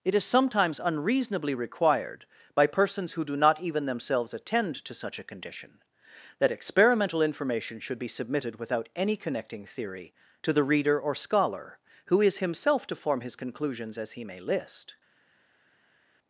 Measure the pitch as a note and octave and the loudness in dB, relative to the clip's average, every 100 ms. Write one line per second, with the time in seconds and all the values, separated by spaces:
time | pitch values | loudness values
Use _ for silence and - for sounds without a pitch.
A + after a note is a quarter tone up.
0 | F#3 G3 - B3 C4+ G#3 F3 D3+ F3 D#3 | 2 2 4 4 4 2 0 0 -2 -2
1 | D#3+ C4 B3 G3 D3 B2+ A#2 - D#3+ B2+ | 0 0 0 -2 -2 -4 -6 2 2 2
2 | C#2+ - - _ _ - D3 F#3+ G3 - | -2 -12 -20 _ _ 4 4 4 2 0
3 | F3+ - D3 C#3+ D3+ D#3 F3+ D3+ C#3 A#2+ | -4 -4 -4 4 4 4 -2 -2 -2 -2
4 | - C3 A#2 A2+ - A#3 G3+ C3+ - B2 | 0 0 -2 -8 -2 -2 -2 -6 -8 -6
5 | G#2+ - - G2 F2 - - _ _ _ | -6 -8 -10 -12 -12 -12 -16 _ _ _
6 | - - - _ C3+ A2 - - A3+ A#3 | -20 -20 -20 _ 0 2 2 6 6 6
7 | G3+ E3 D#3 D3 C3+ A#2 - A2+ - A#2+ | 0 2 0 0 -2 -2 -4 -10 -8 -6
8 | B2 - A#2 C#3+ A#2 A2 A2+ A#2+ - - | -2 -2 0 -2 -4 -8 -2 -2 -2 -4
9 | G3 G#3+ E3 B2 - A2 G#2 - G#2 F#2 | -2 -2 -2 -6 -6 -12 -10 -8 -8 -8
10 | E2 _ _ _ - D3+ C#3 D3 C#3+ D3 | -14 _ _ _ 0 2 4 2 4 2
11 | D3 C3+ - G#3 D3+ F#2 C#2+ - _ - | 0 -2 2 2 2 -2 -12 -20 _ -20
12 | - F#3 G#3 - F#3 D#3+ D4 C#4+ - D#3+ | 0 4 4 2 0 2 2 2 -2 -6
13 | D3+ C3+ B2 - B2+ - D3 A2+ A2+ A2 | -2 -2 -4 -8 -8 -4 -4 -4 -6 -6
14 | G#2+ - A2 F#2 G2 F#3 - - - - | -6 -6 -10 -10 -4 -4 -2 -6 -8 -14
15 | _ _ _ _ _ _ _ _ _ _ | _ _ _ _ _ _ _ _ _ _
16 | _ _ | _ _